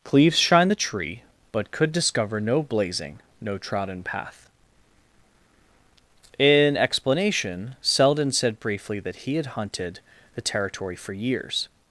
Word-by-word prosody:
Cleves 155 +4 +5
shined 175 +2 +7
the 210 - +2
tree - - -4 0.3
but - - -4
could 155 0 +1
discover 115 -10 0
no 120 +9 +1
blazing, 100 - -4 0.2
no 100 -3 -6
trodden 95 -2 -6
path. - - -7 2.0
In 145 +1 +6
explanation, 130 - 0
Selden 140 0 +4
said 120 -4 +1
briefly 105 -1 -5
that 90 -1 -9
he 135 +4 -5
had 160 -4 -3
hunted 100 -6 -8 0.4
the - - -8
territory 95 -2 -4
for 90 - -11
years. 120 +6 -3
115 Hz, 125 wpm, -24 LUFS, 100-145 Hz, 2.0 s, shined